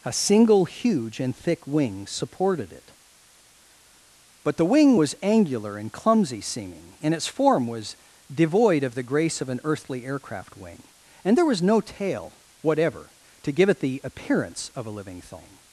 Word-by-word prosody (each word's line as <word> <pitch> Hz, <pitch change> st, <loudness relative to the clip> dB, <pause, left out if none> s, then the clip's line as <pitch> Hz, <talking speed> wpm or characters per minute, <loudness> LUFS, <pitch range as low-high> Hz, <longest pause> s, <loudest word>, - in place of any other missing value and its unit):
A -, -, -6 dB
single 210 Hz, -2 st, +6 dB
huge 120 Hz, -, -3 dB
and 130 Hz, -1 st, -3 dB
thick 165 Hz, -5 st, -4 dB
wing 125 Hz, -10 st, -2 dB
supported 185 Hz, -, -3 dB
it. -, -, -23 dB, 1.5 s
But 150 Hz, -1 st, -2 dB
the 165 Hz, -, +3 dB
wing 280 Hz, -, +6 dB
was 150 Hz, -7 st, +2 dB
angular 140 Hz, -, +1 dB
and 110 Hz, +1 st, -10 dB
clumsy 205 Hz, -, +1 dB
seeming, 95 Hz, -5 st, -9 dB
and 155 Hz, +1 st, +1 dB
its 165 Hz, -, -2 dB
form 265 Hz, -, +2 dB
was 115 Hz, -2 st, -9 dB, 0.4 s
devoid 165 Hz, -, +3 dB
of 125 Hz, -3 st, -6 dB
the 130 Hz, -, -5 dB
grace 150 Hz, +5 st, -1 dB
of 145 Hz, -, -6 dB
an 125 Hz, -1 st, -5 dB
earthly 140 Hz, -5 st, -5 dB
aircraft 135 Hz, 0 st, -10 dB
wing, -, -, -19 dB, 0.4 s
and -, -, +4 dB
there 345 Hz, -, +5 dB
was 240 Hz, -, +1 dB
no 210 Hz, +4 st, +4 dB
tail 195 Hz, -2 st, -8 dB, 0.2 s
whatever 155 Hz, 0 st, -1 dB, 0.3 s
to 150 Hz, -, -3 dB
give 185 Hz, +7 st, +4 dB
it 195 Hz, -, +2 dB
the 135 Hz, -1 st, -4 dB
appearance 130 Hz, -, -4 dB
of -, -, -10 dB
a -, -, -9 dB
living 100 Hz, -4 st, -14 dB
thing. 85 Hz, -, -20 dB
150 Hz, 170 wpm, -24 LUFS, 120-195 Hz, 1.5 s, single